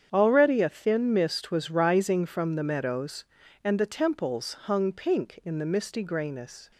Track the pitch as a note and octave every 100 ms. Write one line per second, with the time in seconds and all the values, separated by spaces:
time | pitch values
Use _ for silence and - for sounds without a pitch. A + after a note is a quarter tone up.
0 | _ F#3+ G#3+ C4+ D4 B3+ E3 - G#3+ A3
1 | B3 G#3+ E3 - - E3 D#3 E3 E3 F3+
2 | F#3+ F#3 E3+ - E3 D#3 D3 D3 C3 B2+
3 | D3 - - _ - _ G3+ G3+ G#3 -
4 | E4 D4+ D3 A#2 - - - G3+ F#3+ F#3+
5 | E4 E4+ - - F3 D#3 D3+ G3+ - A#3
6 | F3+ E3 D3+ C3 A#2+ - -